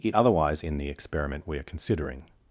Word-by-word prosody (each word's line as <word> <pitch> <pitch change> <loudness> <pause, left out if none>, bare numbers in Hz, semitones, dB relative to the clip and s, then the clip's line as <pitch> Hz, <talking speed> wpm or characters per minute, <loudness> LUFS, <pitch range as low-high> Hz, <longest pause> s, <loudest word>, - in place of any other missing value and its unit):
It 110 - 0
otherwise 80 -11 +5
in 75 -3 -3
the 70 0 -4
experiment 70 0 -5
we 75 - -4
are 70 - -7
considering. 70 -3 -2
75 Hz, 190 wpm, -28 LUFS, 70-80 Hz, -, otherwise